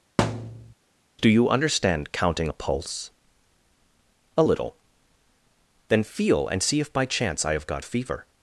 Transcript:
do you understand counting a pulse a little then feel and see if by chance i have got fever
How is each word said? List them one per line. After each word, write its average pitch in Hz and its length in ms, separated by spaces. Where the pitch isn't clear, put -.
do 120 60
you 113 220
understand 107 600
counting 85 360
a 73 60
pulse - 580
a 160 60
little 92 340
then 110 160
feel 110 460
and 95 120
see 147 200
if 143 100
by 131 140
chance 90 400
i 78 80
have 76 120
got 71 200
fever 120 420